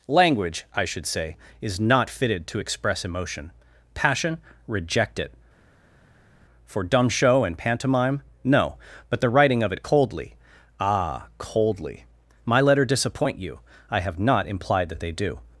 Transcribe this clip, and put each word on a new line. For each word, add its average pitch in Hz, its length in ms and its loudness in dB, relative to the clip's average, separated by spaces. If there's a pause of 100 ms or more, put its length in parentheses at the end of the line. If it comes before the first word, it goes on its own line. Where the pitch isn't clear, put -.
Language, 131 640 2
I 98 120 0
should 85 200 -8
say, 80 320 -6 (240)
is 98 180 -6
not 113 300 2
fitted 104 380 -4
to - 120 -6
express - 460 -4
emotion. 87 480 -8 (420)
Passion 160 440 -2 (300)
reject 101 500 -2
it." 76 160 -6 (1300)
"For - 180 -6
dumb 123 260 2
show 127 340 4
and 85 140 -2
pantomime?" 131 640 0 (220)
"No; 123 340 2 (320)
but 117 120 -2
the 123 80 2
writing 127 340 4
of 98 80 0
it 95 120 -6
coldly." 120 540 0 (460)
"Ah, 92 460 -2 (120)
coldly!" 95 680 -2 (380)
"My 120 160 4
letter 143 240 6
disappoint 127 520 -2
you?" 80 220 -10 (300)
"I 104 100 0
have 87 180 -4
not 107 300 2
implied 95 420 -2
that - 100 -10
they 85 120 -6
do." 80 300 -4 (180)